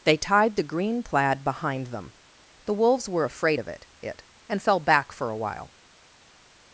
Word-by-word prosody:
They 155 -1 +5
tied 210 +6 +3
the - - 0
green 190 +11 -3
plaid 140 - +1
behind 135 -2 -4
them. 120 -1 -12 0.5
The 210 - -1
wolves 235 +3 +2
were 170 -5 -1
afraid 160 -1 0
of - - -8
it - - -13
it, - - -11 0.2
and 205 -3 -3
fell 200 -4 +3
back 145 -3 +4
for - - -6
a 110 - -7
while. 105 -2 -8
160 Hz, 180 wpm, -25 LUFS, 140-210 Hz, 0.5 s, They